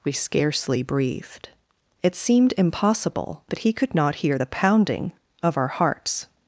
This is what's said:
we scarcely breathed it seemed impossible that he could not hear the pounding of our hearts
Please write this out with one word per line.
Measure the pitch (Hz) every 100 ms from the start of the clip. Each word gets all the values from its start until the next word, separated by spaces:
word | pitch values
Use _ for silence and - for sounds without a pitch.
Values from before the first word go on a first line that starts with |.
we | 147
scarcely | 135 - 139 151 - - 123
breathed | 131 139 131 - - - - _ _ _ _ _
it | 180
seemed | - - 240 254 -
impossible | 175 - 202 220 - - - 151 _
that | -
he | 220
could | 226 262
not | 165 147
hear | - 151 135
the |
pounding | 127 - 190 220 196 120 180 _ _ _
of | 170 151
our | 131
hearts | - 165 - - - - _